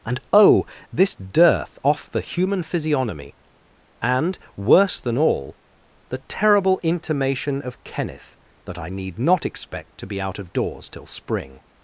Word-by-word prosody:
And 125 +3 -2
oh, 205 0 +7 0.3
this 190 +2 +2
dearth 150 - +3
off 145 +2 +1
the - - -2
human 185 +1 -1
physiognomy! 130 - -2 0.7
and, 145 +9 +1 0.2
worse 170 - +5
than 120 0 -2
all, 140 - +1 0.5
the 130 - -5
terrible 195 +5 +3
intimation 140 -5 -1
of 125 -1 -10
Kenneth - - -8 0.3
that - - -8
I 80 - -7
need 95 +1 -7
not 175 +7 +3
expect - - -7
to - - -8
be 100 0 -5
out 95 -1 -4
of 95 -4 -10
doors - - -3
till - - -12
spring! 65 0 -6
135 Hz, 145 wpm, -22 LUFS, -, 0.7 s, oh